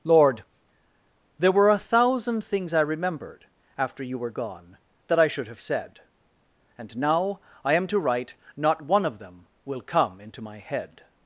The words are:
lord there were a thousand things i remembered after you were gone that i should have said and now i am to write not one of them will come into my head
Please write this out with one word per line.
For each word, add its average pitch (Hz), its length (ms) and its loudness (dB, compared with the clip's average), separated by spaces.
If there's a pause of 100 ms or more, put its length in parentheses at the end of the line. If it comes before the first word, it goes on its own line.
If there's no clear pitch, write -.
lord 151 380 6 (960)
there 180 140 4
were 202 180 4
a 208 80 4
thousand 233 680 0
things 185 300 -4
i 160 80 4
remembered 151 640 -4 (320)
after 135 260 -4
you 127 140 -8
were 120 140 -6
gone 95 460 -10 (300)
that 165 120 2
i 160 80 6
should 135 200 -6
have 113 140 -12
said - 380 -6 (760)
and 107 200 -14
now 165 420 -2 (240)
i 139 100 2
am 175 140 2
to 208 120 -2
write 127 360 -2 (220)
not 151 240 0
one 185 240 0
of 120 140 -6
them 90 280 -18 (160)
will 135 180 -10
come 107 380 0
into 110 220 -16
my 107 160 -12
head 98 460 -10 (220)